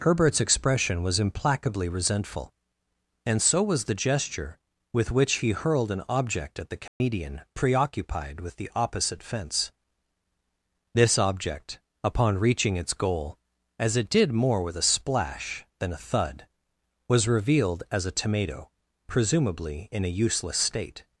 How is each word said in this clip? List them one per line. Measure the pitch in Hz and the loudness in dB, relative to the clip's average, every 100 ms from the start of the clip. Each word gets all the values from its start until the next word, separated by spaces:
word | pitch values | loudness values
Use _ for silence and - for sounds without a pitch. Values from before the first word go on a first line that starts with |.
Herbert's | 160 170 160 - | 4 4 4 4
expression | 120 - 135 131 - 90 | 2 2 2 0 0 0
was | 90 92 | 0 2
implacably | 101 - 147 135 123 101 87 | 0 0 0 0 -2 -2 -2
resentful, | 92 90 104 101 - - _ _ _ _ _ _ _ | -2 0 -2 -2 -8 -10 _ _ _ _ _ _ _
and | - 110 | 0 2
so | - 170 | 2 2
was | 208 151 | 2 0
the | - | -2
gesture | 104 131 139 - - 71 - _ _ _ | -2 0 0 -2 -8 -10 -12 _ _ _
with | 120 110 | -2 2
which | 120 143 | 2 2
he | - 117 | 2 0
hurled | 101 160 151 110 | 0 0 0 0
an | 95 - | -2 -2
object | 123 123 87 71 - | -2 0 -4 -6 -10
at | 80 | -10
the | - | -10
comedian | - _ 127 104 73 71 - | -12 _ -2 0 -6 -10 -12
preoccupied | - 131 127 143 - 90 - 71 78 | -2 2 2 2 -2 -6 -6 -8 -10
with | 87 | -12
the | - 101 | -10 -6
opposite | - 117 98 - - | -2 -2 0 -4 -4
fence. | - 117 80 - - _ _ _ _ _ _ _ _ _ _ _ _ | -6 -6 -4 -4 -4 _ _ _ _ _ _ _ _ _ _ _ _
This | 117 117 - | 4 6 6
object, | 98 95 87 73 - - _ _ | 2 0 -6 -8 -12 -20 _ _
upon | - - 113 98 | -2 2 2 4
reaching | 113 120 117 90 | 2 4 0 0
its | 82 | -4
goal, | - 98 85 73 - _ _ _ - | -2 0 0 -4 -10 _ _ _ -2
as | 113 | 0
it | 117 113 | 0 2
did | 214 190 | 4 4
more | 113 127 104 | 4 2 2
with | 87 | 0
a | 82 - | 0 0
splash | - - 131 76 69 - - - _ | 0 0 0 -2 -6 -10 -10 -14 _
than | 92 | -6
a | 80 | -6
thud, | - 117 80 69 - _ _ _ _ _ - | -2 -2 -2 -6 -20 _ _ _ _ _ 2
was | 123 107 | 2 4
revealed | 117 104 151 98 87 - | 2 2 2 2 -2 -4
as | 104 90 | -2 -2
a | |
tomato, | - 107 104 92 69 - _ _ _ | -2 0 0 -2 -6 -12 _ _ _
presumably | - 127 107 165 127 80 80 73 98 | -4 0 2 2 2 -2 -6 -8 -6
in | 104 | -2
a | 92 | -2
useless | 87 110 - 87 - | 2 0 0 -4 -2
state. | - - 73 - - _ | -2 -2 -8 -12 -20 _